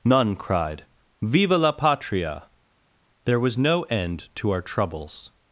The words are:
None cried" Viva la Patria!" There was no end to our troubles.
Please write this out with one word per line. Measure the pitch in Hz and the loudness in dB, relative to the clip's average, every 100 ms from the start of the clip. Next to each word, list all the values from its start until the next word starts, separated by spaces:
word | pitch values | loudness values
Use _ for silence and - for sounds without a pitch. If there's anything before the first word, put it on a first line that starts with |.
None | 120 131 110 | 4 4 4
cried" | 95 - 92 78 78 - _ _ _ | -2 -2 0 0 -6 -16 _ _ _
Viva | 107 151 196 180 | 0 2 4 4
la | 156 | 2
Patria!" | 147 151 139 - 95 80 76 - _ _ _ _ _ _ _ | 2 0 0 -2 -2 -2 -6 -14 _ _ _ _ _ _ _
There | - 120 | -2 2
was | 127 117 | 0 0
no | 143 170 - | 0 0 -2
end | 110 87 85 - | -2 -2 -6 -10
to | - 107 | -4 -2
our | 92 | -2
troubles. | - - 98 78 76 - - _ _ | -2 -4 -2 -4 -12 -16 -20 _ _